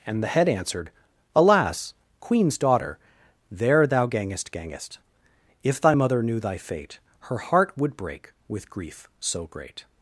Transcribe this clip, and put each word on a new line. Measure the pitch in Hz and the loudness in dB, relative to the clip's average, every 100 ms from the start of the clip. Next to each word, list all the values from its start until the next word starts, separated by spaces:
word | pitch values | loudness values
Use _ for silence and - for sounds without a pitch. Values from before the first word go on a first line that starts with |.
And | - 110 | -4 -4
the | 110 | 0
Head | 165 175 | 2 2
answered | 101 90 90 82 _ _ _ _ | 0 -4 -8 -10 _ _ _ _
'Alas! | 156 185 202 98 - - _ _ _ | 4 6 6 2 -6 -12 _ _ _
Queen's | - 233 175 - | -2 2 2 2
daughter, | 139 123 73 - _ _ _ _ _ | 2 2 0 -12 _ _ _ _ _
there | 90 117 151 147 | -4 2 4 4
thou | 131 120 | 2 0
gangest | 117 98 95 - | -2 -4 -8 -10
gangest. | 85 82 76 - - _ _ _ _ _ _ | -12 -12 -12 -16 -20 _ _ _ _ _ _
If | 131 135 | -4 4
thy | 160 | 4
mother | 143 131 123 | 6 4 2
knew | 117 113 | 0 -2
thy | 104 90 | -4 -6
fate, | - 80 73 - _ _ | -8 -10 -10 -20 _ _
Her | - 127 | -8 -8
heart | - 175 190 - | 2 2 2 -2
would | 143 - | -4 -4
break | 90 69 - _ _ | -10 -10 -18 _ _
with | 107 - | -10 -8
grief | 101 78 - - _ | -10 -10 -14 -20 _
so | - 90 82 | -8 -8 -10
great.' | 78 67 - - _ | -14 -16 -18 -20 _